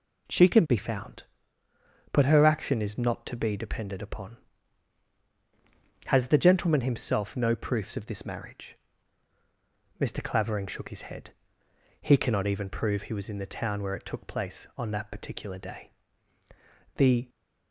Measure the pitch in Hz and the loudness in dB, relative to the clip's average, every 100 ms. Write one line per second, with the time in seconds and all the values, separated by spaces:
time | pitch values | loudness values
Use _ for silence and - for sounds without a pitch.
0 | _ _ - - 180 220 165 117 - 104 | _ _ -12 6 8 8 4 0 0 -6
1 | - - - _ _ _ _ _ _ _ | -8 -16 -20 _ _ _ _ _ _ _
2 | _ - 135 151 156 151 - 117 104 104 | _ 2 4 6 6 2 -2 -2 -2 -2
3 | 120 - - 113 113 104 107 - 101 95 | -2 -2 -6 -4 -2 -2 -4 -4 -4 -8
4 | 101 - 98 117 _ _ _ _ _ _ | -8 -8 -10 -14 _ _ _ _ _ _
5 | _ _ _ _ _ _ _ _ _ _ | _ _ _ _ _ _ _ _ _ _
6 | - 135 123 147 175 185 175 151 123 117 | 2 2 4 6 6 4 2 2 0 -2
7 | - 117 104 127 117 117 - 120 101 - | -2 -2 -2 -2 0 0 -2 -4 -2 -6
8 | 104 107 110 95 - - - - _ _ | -4 -6 -6 -10 -12 -16 -18 -20 _ _
9 | _ _ _ _ _ _ _ _ _ _ | _ _ _ _ _ _ _ _ _ _
10 | 127 - - 117 104 104 98 - - - | -2 -2 -2 0 0 -2 -4 -8 -6 -8
11 | - - - _ _ _ _ _ _ _ | -8 -12 -14 _ _ _ _ _ _ _
12 | - 143 - 107 98 101 98 - 107 101 | 4 4 4 0 0 -2 -4 -2 -2 -2
13 | - 107 98 101 98 - 113 104 98 98 | -4 -6 -6 -8 -8 -4 -4 -4 -4 -6
14 | - - - - 95 - - - 110 107 | -6 -10 -6 -6 -6 -8 -12 -8 -4 -4
15 | - - - - 104 95 92 - - _ | -6 -8 -6 -6 -8 -8 -10 -12 -18 _
16 | _ _ _ _ _ - _ _ _ - | _ _ _ _ _ -20 _ _ _ 2
17 | 135 120 123 _ _ _ _ | 4 4 -2 _ _ _ _